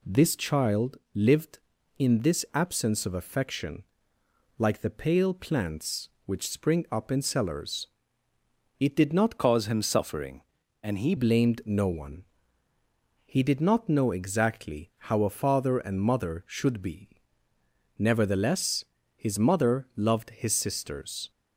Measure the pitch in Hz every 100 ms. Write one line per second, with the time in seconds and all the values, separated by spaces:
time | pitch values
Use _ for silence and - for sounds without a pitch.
0 | 85 98 170 - - 143 120 104 127 -
1 | _ 101 107 151 - - _ _ _ _
2 | 131 113 131 175 - 143 180 - 113 107
3 | 101 90 - 135 135 - 82 - - _
4 | _ _ _ _ _ - 107 104 110 -
5 | 156 175 190 185 - 151 87 78 - -
6 | - _ - 95 - - - 170 - 110
7 | - 135 - 143 95 73 - - - _
8 | _ _ _ _ _ _ _ _ 139 151
9 | 147 170 226 - 127 117 104 110 - -
10 | - 78 67 67 _ _ _ _ 107 101
11 | 131 185 120 117 120 113 107 101 98 82
12 | 71 76 - _ _ _ _ _ _ _
13 | _ _ _ 131 131 135 170 226 233 147
14 | 127 92 92 104 113 - - 76 85 _
15 | - 110 101 - 139 139 131 127 - 95
16 | 104 127 87 82 - - 170 110 92 78
17 | - _ _ _ _ _ _ _ _ -
18 | 107 117 101 98 110 185 - - - _
19 | _ _ 113 101 120 185 123 131 - -
20 | 107 113 - - 113 - 104 - - 71
21 | - - - _ _